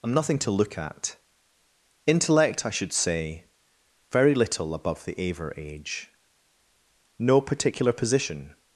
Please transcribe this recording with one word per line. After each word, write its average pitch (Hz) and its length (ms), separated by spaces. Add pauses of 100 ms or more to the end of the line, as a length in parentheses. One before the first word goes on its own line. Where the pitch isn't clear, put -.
I'm 113 100
nothing 151 260
to 120 120
look 101 260
at. - 400 (880)
Intellect, 156 580
I 113 60
should 98 200
say, 80 540 (680)
very 135 220
little 98 400
above 80 320
the - 140
aver 85 360
age. 76 560 (1080)
No 131 200
particular 135 540
position. 98 640 (200)